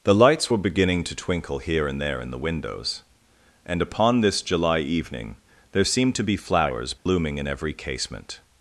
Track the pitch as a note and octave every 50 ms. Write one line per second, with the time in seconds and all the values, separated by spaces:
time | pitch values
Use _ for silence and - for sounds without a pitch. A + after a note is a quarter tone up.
0 | _ G#2+ G2+ G#2 A#2 C#3 D#3+ D#3 - - B2 G#2 F2+ G2+ D#2 F#2+ F#2 F#2 F2+ F2
1 | E2 - D#2+ - - - F2+ E2+ D2+ - C#2+ C2+ - - D#2+ D#2+ D2+ C#2 C2+ C#2
2 | C#2+ D2 C2+ B1 A#1+ B1 B1 B1+ C#2+ E2 E2 D#2 C2 A1 G1+ G1+ A1+ - - -
3 | _ _ _ _ _ _ _ _ _ _ _ _ _ - F2 E2+ F2 - - -
4 | G#2+ A#2 B2 B2 G#2+ G2+ F#2 - - - F#2 E2 E2 E2 E2 E2 D2 C#2 E2+ E2
5 | D2+ - - A#1+ A1 A1 A1 - _ _ _ _ _ _ - G2 F#2+ - - B2
6 | B2+ B2+ B2 - A2 G2 G2+ F2+ - - F#2+ E2+ D#2 D2 B1+ A1+ A#1+ B1+ - -
7 | _ F#2 F#2 F2+ D#2+ D2+ C#2+ C#2+ C#2 C#2+ C#2 C#2 D#2 D#2 D2 - - D2+ C2 B1+
8 | - - - G1+ G1+ - - - _ _ _ _